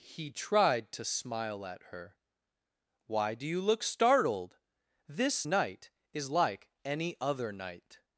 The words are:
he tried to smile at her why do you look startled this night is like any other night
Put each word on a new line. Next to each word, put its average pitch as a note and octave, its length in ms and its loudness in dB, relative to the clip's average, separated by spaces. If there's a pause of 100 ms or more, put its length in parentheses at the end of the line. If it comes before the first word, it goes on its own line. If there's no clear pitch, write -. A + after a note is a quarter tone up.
he D3+ 280 -12
tried D3 640 2
to A2+ 120 -8
smile A2+ 580 -4
at F#2 200 -10
her F2 340 -14 (880)
why G#2+ 300 0
do B2 100 -8
you E3+ 160 -2
look G#3+ 220 2
startled D#3+ 760 4 (500)
this A#3 380 -2
night D3 480 -2 (220)
is C#3 180 -6
like C#3+ 400 0 (140)
any D#3 360 -4
other B2+ 320 -2
night F#2 460 -12 (180)